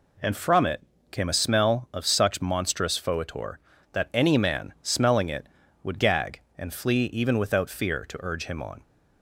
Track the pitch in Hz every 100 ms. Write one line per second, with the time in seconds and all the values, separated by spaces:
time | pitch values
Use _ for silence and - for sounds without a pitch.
0 | _ _ 104 101 - 170 104 73 _ _
1 | _ - 87 - - 110 107 120 120 90
2 | - - 101 - 92 92 90 - 87 -
3 | - 85 80 - 53 - _ _ _ 98
4 | 90 117 156 143 98 69 50 - - -
5 | 120 120 87 73 - _ _ _ - 92
6 | 110 85 55 - _ - 87 - 123 123
7 | 123 113 120 113 101 98 87 - 101 73
8 | 57 - 90 82 - 85 55 50 _ _
9 | _ _